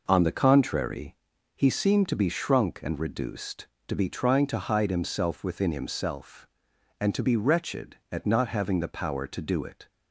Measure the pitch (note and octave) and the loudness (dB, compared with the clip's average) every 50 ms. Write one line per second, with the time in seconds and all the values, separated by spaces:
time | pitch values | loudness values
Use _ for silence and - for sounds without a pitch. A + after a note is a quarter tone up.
0 | _ - F#2+ F#2 E2+ D#2+ - - - C3 C3+ C#3+ B2+ - - D2 B1+ A1+ G#1 A1 | _ 4 4 6 6 4 2 4 4 6 8 6 6 4 -2 -2 -2 -2 -6 -8
1 | C#2+ D#2 _ _ _ _ _ _ _ _ _ _ C#3 C3+ - - - G3 G#3 G#3 | -10 -12 _ _ _ _ _ _ _ _ _ _ 2 2 2 2 2 4 4 4
2 | G3 - - F#2+ G2+ E2+ - - - - C#3 B2+ A2 E2+ - - - D#2 D#2+ C#2 | 2 0 0 0 0 0 0 -4 0 2 2 2 2 0 -2 -6 -6 -6 -4 -2
3 | D#2+ D2+ - - C2 A1+ G#1 A#1 - - - - - _ _ _ _ - - D#2+ | -4 -4 -2 -4 -6 -6 -6 -10 -12 -14 -14 -16 -18 _ _ _ _ -6 -2 -2
4 | G2 E2 - - - B2 C3 C#3 C#3+ C#3 - G2+ - - A2 G#2+ G#2+ F2+ F#2 F2 | -2 -2 -2 -2 0 2 4 2 2 0 -2 -6 -2 -2 0 0 2 2 0 -2
5 | E2+ - - - F#2 F2 E2 - - F#2 E2+ - G2+ F2 D#2 C#2 C2 - - - | -2 -2 -2 -2 -2 -2 -2 -2 -6 -6 -2 0 -2 -2 0 -2 -6 -6 -6 -4
6 | - F2 D2 C#2 C2 - - - - _ _ _ _ _ _ _ _ _ _ _ | -4 -4 -6 -6 -12 -18 -20 -20 -20 _ _ _ _ _ _ _ _ _ _ _
7 | G#2 G#2 - - A2+ B2+ A#2+ G#2+ G#2 B2+ D#3+ E3+ - - - - - - - _ | -2 -2 -2 0 0 0 0 2 2 2 0 0 -2 -8 -10 -10 -12 -12 -18 _
8 | _ _ F2+ E2 - G2+ A2 A#2 B2+ - - G#2+ G2 G2 F#2+ F2 E2+ D#2 - - | _ _ -8 -4 0 2 2 2 0 0 -2 -4 0 0 0 0 0 -4 -6 -6
9 | F#2 D#2+ C#2+ C2+ C2+ - - - D#2 D2+ F#2 D#2+ C2+ - - _ - _ _ _ | -4 -4 -4 -4 -6 -6 -8 -8 -4 -2 -2 -2 -2 -6 -12 _ -20 _ _ _
10 | _ _ | _ _